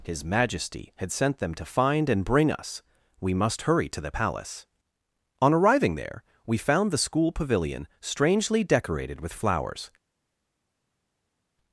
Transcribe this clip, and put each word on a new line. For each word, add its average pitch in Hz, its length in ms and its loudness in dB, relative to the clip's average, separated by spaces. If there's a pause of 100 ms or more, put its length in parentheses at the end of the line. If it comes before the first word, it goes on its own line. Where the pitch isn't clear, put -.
His 76 200 -8
Majesty 98 720 -2
had 90 160 -6
sent 139 280 0
them 85 160 -2
to 87 100 -10
find 139 440 2
and 98 160 2
bring 139 260 4
us. - 300 -8 (380)
We 95 140 0
must 101 300 0
hurry 151 260 2
to - 120 -8
the 73 100 -6
palace. 71 560 -6 (760)
On 139 120 6
arriving 185 420 4
there, 57 280 -10 (240)
we 117 100 0
found 180 340 2
the 151 60 0
school 160 340 0
pavilion 82 560 -2 (140)
strangely 208 600 2
decorated 73 580 0
with 85 120 -6
flowers. 78 580 -2 (1800)